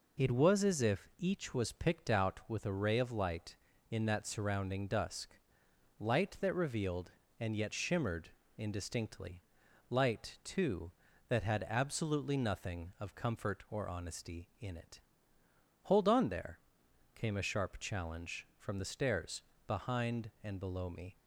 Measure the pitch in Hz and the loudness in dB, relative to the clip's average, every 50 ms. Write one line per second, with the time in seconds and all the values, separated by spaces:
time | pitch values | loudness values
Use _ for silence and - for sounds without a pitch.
0 | _ _ _ - 135 127 123 123 147 180 202 202 196 202 180 147 120 107 101 - | _ _ _ 0 2 4 6 6 8 6 6 6 4 2 4 4 4 4 4 2
1 | - - - - 180 180 196 - - - - 131 113 - - _ - 160 175 - | -2 -18 -8 -2 -2 -2 0 -2 -4 -4 -2 0 -2 -2 -2 _ 2 2 2 2
2 | - - 113 98 95 95 - - - - 113 104 - 107 98 98 104 107 110 120 | 0 2 4 4 4 2 0 -4 -8 -6 -6 -2 -2 -2 -2 2 2 4 4 4
3 | 127 120 123 107 98 90 85 82 - - - _ _ _ _ _ _ _ 113 113 | 2 0 0 0 0 0 0 -4 -6 -12 -18 _ _ _ _ _ _ _ -2 0
4 | 110 107 107 104 - - - - 104 101 101 98 98 95 98 98 101 95 113 104 | 2 2 0 0 -2 -4 -4 -2 0 0 0 0 0 -2 -2 -4 -2 0 0 0
5 | 87 - - - - - - _ _ _ _ _ _ _ _ _ _ _ _ _ | 0 -2 -6 -10 -12 -12 -16 _ _ _ _ _ _ _ _ _ _ _ _ _
6 | 104 110 120 156 202 196 - - 196 190 156 180 175 143 117 107 98 92 87 90 | -2 0 2 2 0 -2 -4 -2 -2 0 0 0 -2 0 0 0 0 0 0 -2
7 | 90 - - _ _ _ _ _ 120 110 110 104 107 101 - - - - 175 180 | -6 -8 -16 _ _ _ _ _ -4 -2 0 0 -2 -2 -2 -4 0 0 2 2
8 | 147 98 82 82 85 - - _ _ _ _ - 110 104 98 104 - - - 123 | 2 0 -2 -4 -6 -10 -20 _ _ _ _ -6 -4 -4 -2 -4 -6 -2 -2 -2
9 | 110 - - - 92 90 90 87 _ _ _ _ _ _ _ - _ _ 120 127 | -2 -4 -6 -10 -10 -10 -10 -14 _ _ _ _ _ _ _ -20 _ _ 2 2
10 | 135 123 107 - - - - - _ - - 196 190 139 95 80 82 87 - _ | 4 2 2 -2 -8 -14 -16 -14 _ -4 0 0 0 2 0 -2 -6 -10 -14 _
11 | _ _ _ _ _ _ 127 113 92 110 110 104 98 - 110 120 139 143 - - | _ _ _ _ _ _ 0 2 4 2 2 2 0 0 0 0 0 0 -2 -2
12 | 170 156 151 147 135 135 143 139 123 107 95 - - 95 87 87 82 90 - _ | 0 0 0 0 0 0 0 2 2 2 0 0 -2 -6 -6 -6 -8 -10 -10 _
13 | 107 92 - - - 120 113 - - 104 95 - - _ 113 104 98 92 87 87 | -10 -10 -8 -4 -2 -2 -2 0 -2 -4 -4 -4 -8 _ -6 -6 -4 -4 -6 -6
14 | 87 87 - - - - 85 85 85 _ _ _ 113 98 85 80 - _ - - | -6 -8 -8 -10 -10 -10 -10 -10 -12 _ _ _ -10 -10 -10 -10 -12 _ -20 -20
15 | _ _ _ _ _ _ _ _ _ _ _ _ _ _ _ _ _ - 185 214 | _ _ _ _ _ _ _ _ _ _ _ _ _ _ _ _ _ 4 4 6
16 | 185 196 226 262 226 110 92 82 - - 82 _ _ _ _ _ _ _ _ _ | 8 6 6 6 4 2 0 -4 -4 -8 -12 _ _ _ _ _ _ _ _ _
17 | _ _ _ - - 113 101 101 90 - - 107 92 87 - - - - 110 95 | _ _ _ -2 -2 0 0 0 -2 0 0 0 0 -2 -4 -8 -6 -4 -4 -2
18 | 85 82 82 82 85 - - - - _ _ _ - - 101 98 95 - - - | -2 -4 -6 -6 -8 -8 -10 -10 -12 _ _ _ -6 -4 -2 -2 -4 -4 -4 -2
19 | 143 131 107 85 - - - - _ _ _ _ _ - 107 95 - - 123 123 | 0 2 2 0 -2 -6 -10 -12 _ _ _ _ _ -4 -4 -2 -2 -2 -2 0
20 | 117 117 120 117 110 107 _ _ - 107 98 92 98 95 92 92 90 90 85 87 | 0 0 -2 -2 -4 -6 _ _ -8 -8 -6 -4 -4 -4 -4 -4 -4 -4 -6 -8
21 | 87 92 - _ _ | -10 -12 -14 _ _